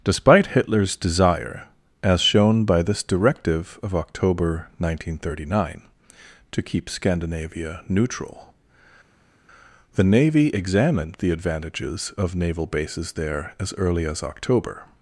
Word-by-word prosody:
Despite 195 Hz, -1 st, +7 dB
Hitler's 105 Hz, -7 st, +1 dB
desire, 90 Hz, -1 st, +1 dB, 0.3 s
as 90 Hz, -1 st, +3 dB
shown 110 Hz, +1 st, +5 dB
by 90 Hz, -4 st, +4 dB
this 105 Hz, +4 st, -1 dB
directive 80 Hz, +2 st, 0 dB
of 105 Hz, -3 st, -6 dB
October 85 Hz, -1 st, -1 dB
nineteen 80 Hz, -1 st, -5 dB
thirty 75 Hz, 0 st, -4 dB
nine -, -, -3 dB, 0.7 s
to -, -, -3 dB
keep -, -, -5 dB
Scandinavia 85 Hz, -2 st, -4 dB
neutral, 105 Hz, +6 st, -3 dB, 1.4 s
the 100 Hz, -, +4 dB
Navy 150 Hz, +9 st, +5 dB
examined 95 Hz, -, 0 dB
the 95 Hz, -, 0 dB
advantages 80 Hz, -1 st, -5 dB
of 90 Hz, -2 st, -2 dB
naval 85 Hz, -2 st, -2 dB
bases 80 Hz, +3 st, -5 dB
there 75 Hz, -3 st, -6 dB
as 95 Hz, -, -4 dB
early 85 Hz, -4 st, -1 dB
as 75 Hz, -1 st, -4 dB
October. -, -, -3 dB
90 Hz, 120 wpm, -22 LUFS, 80-100 Hz, 1.4 s, Despite